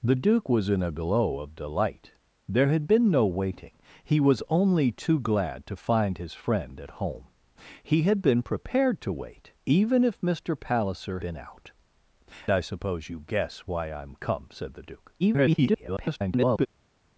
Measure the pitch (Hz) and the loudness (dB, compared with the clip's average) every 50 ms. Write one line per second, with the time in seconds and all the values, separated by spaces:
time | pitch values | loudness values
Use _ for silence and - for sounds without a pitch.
0 | - 117 135 127 139 202 226 233 - - 120 113 95 101 101 92 90 87 76 78 | 2 2 0 2 4 2 2 2 2 2 0 2 2 2 0 0 0 -2 -2 -4
1 | 82 85 98 117 110 82 69 69 73 73 76 73 73 76 76 87 107 98 - - | -2 0 0 2 0 0 -2 -4 -8 -10 -10 -10 -8 -4 -2 -2 -2 -2 -4 -10
2 | - - _ _ _ _ _ _ _ - 95 123 139 139 151 160 147 160 208 233 | -20 -20 _ _ _ _ _ _ _ -2 0 2 2 4 2 0 2 2 2 4
3 | 240 208 170 135 113 98 85 92 95 95 92 - - 85 _ _ _ - - - | 4 4 4 4 4 2 2 0 -2 -2 -4 -8 -14 -20 _ _ _ -20 -20 -20
4 | _ - 151 151 139 139 135 - - - 160 175 196 196 185 165 143 123 110 - | _ 0 2 4 6 4 4 2 0 0 2 2 4 4 4 4 2 2 0 -2
5 | - - 160 147 117 113 107 104 92 78 65 67 - - 101 - - - 117 113 | 0 0 0 2 2 0 0 0 0 -2 -4 -8 -10 -10 -12 -8 -2 0 2 2
6 | 107 98 92 - 90 82 - - - - 117 98 85 - 67 69 71 73 - - | 2 0 -2 -4 -8 -10 -10 -8 -2 0 0 0 -2 -6 -12 -14 -14 -14 -8 -6
7 | 101 85 67 60 - - _ _ _ _ _ - - - - - _ - 156 165 | -6 -6 -6 -8 -14 -20 _ _ _ _ _ -20 -20 -20 -20 -20 _ 0 0 2
8 | 156 185 214 202 - 147 117 120 123 - 113 92 _ - - 254 269 262 220 - | 2 2 0 2 4 4 2 2 0 -2 -6 -6 _ -2 0 0 2 2 0 -2
9 | - 104 85 67 64 57 - - _ - _ _ _ - 143 185 214 226 254 247 | -4 -6 -6 -6 -8 -12 -14 -20 _ -20 _ _ _ 2 4 4 4 4 4 4
10 | 247 247 - _ - 175 175 - _ - 156 - - - - - 107 98 90 - | 2 2 0 _ -2 -2 -2 -2 _ -6 -6 -6 -2 -2 0 0 0 -2 -4 -6
11 | - - 92 92 87 87 82 80 - - - - _ - _ _ _ _ _ _ | -6 -8 -6 -6 -6 -6 -8 -8 -12 -16 -20 -20 _ -20 _ _ _ _ _ _
12 | _ _ _ _ _ - - - - - 98 92 85 - 101 87 - 98 90 82 | _ _ _ _ _ -20 -20 -10 -2 0 0 0 0 -4 -8 -6 -4 -4 -4 -6
13 | 80 - 87 80 76 - 107 104 87 78 - - - - 90 85 82 80 76 73 | -8 -10 -12 -12 -8 -4 -2 -2 -2 -4 -8 -14 -8 -6 -4 -4 -4 -6 -8 -10
14 | 71 69 69 _ - - - - - - - - - 65 64 - 67 - - _ | -10 -12 -14 _ -4 -4 -4 -4 -6 -16 -12 -12 -12 -10 -10 -16 -18 -18 -18 _
15 | _ - _ _ 175 208 226 139 139 160 160 - 135 - - - - - 95 101 | _ -20 _ _ 0 0 2 4 4 4 4 4 4 2 2 -2 -2 -8 -8 -6
16 | - - 151 - 101 92 90 123 123 127 117 - 139 _ _ _ _ _ _ _ | -4 -6 -6 -4 -4 -2 0 2 2 2 2 0 -2 _ _ _ _ _ _ _
17 | _ _ _ | _ _ _